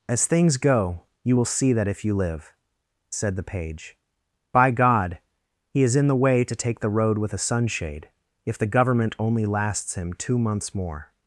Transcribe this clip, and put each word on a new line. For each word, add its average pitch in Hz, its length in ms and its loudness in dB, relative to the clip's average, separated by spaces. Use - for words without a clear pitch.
"As 120 180 0
things 170 320 2
go 107 460 0
you 123 140 2
will 123 120 2
see 131 280 0
that 107 140 0
if - 160 -6
you 107 100 0
live," 85 400 -4
said 98 260 -4
the 92 140 -8
page; 80 480 -10
"by 131 180 6
God 113 480 2
he 139 120 2
is 123 140 4
in 143 100 4
the 139 100 4
way 127 280 4
to 120 100 -4
take 117 260 -4
the 104 140 -2
road 110 240 2
with 104 160 -2
a 95 100 -6
sunshade 98 640 -4
if 113 140 -6
the 110 80 -2
government 120 500 2
only 110 280 0
lasts 104 500 -2
him 87 180 -6
two - 240 -4
months 107 380 -2
more." 82 360 -8